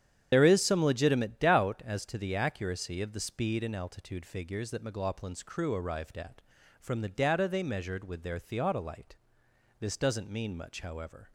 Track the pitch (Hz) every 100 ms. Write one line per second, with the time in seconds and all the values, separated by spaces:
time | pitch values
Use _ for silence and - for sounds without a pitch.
0 | _ _ _ 131 151 196 - 185 156 123
1 | 147 131 107 - 160 170 98 - - 104
2 | - 107 95 92 139 - 95 90 - 90
3 | 107 107 - - 110 113 113 101 90 -
4 | - 92 85 98 85 101 117 110 110 101
5 | 95 - 95 92 - - 165 101 87 80
6 | 80 82 87 - _ _ - _ - 120
7 | 107 92 139 165 190 190 170 98 90 95
8 | 92 85 87 85 - 107 165 147 80 82
9 | - - _ _ _ _ _ _ 107 -
10 | 135 113 92 107 110 85 85 - 87 80
11 | 82 - -